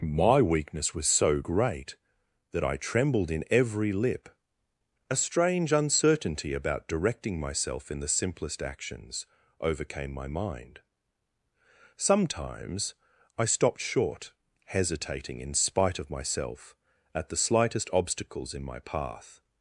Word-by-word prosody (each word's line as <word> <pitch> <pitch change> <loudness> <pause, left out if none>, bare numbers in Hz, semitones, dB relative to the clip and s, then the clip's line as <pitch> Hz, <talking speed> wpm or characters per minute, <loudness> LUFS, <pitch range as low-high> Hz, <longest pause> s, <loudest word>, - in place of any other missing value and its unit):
My 80 0 +5
weakness 80 -2 +1
was - - -1
so 75 -1 +6
great, 65 -1 -1 0.6
that - - -1
I 70 0 0
trembled 115 - +1
in 80 -1 -2
every 105 -4 +3
lip. 110 +6 -1 0.8
A 130 - +1
strange 170 0 +3
uncertainty 150 - +3
about 70 0 -3
directing 110 +3 -1
myself 70 -2 -3
in 75 - -6
the 70 - -7
simplest 90 +2 -1
actions, 70 - -8 0.3
overcame 70 -3 -4
my 70 0 -9
mind. 75 -7 -7 1.2
Sometimes, 100 - 0 0.4
I - - +2
stopped - - +3
short, - - -1 0.3
hesitating 85 -8 -3
in 70 +3 -9
spite 95 0 +3
of - - -9
myself - - -5 0.4
at - - -5
the - - +2
slightest 115 -1 +3
obstacles 90 -1 -2
in 70 - -9
my 65 -2 -9
path. - - -8
85 Hz, 120 wpm, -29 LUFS, 70-115 Hz, 1.2 s, so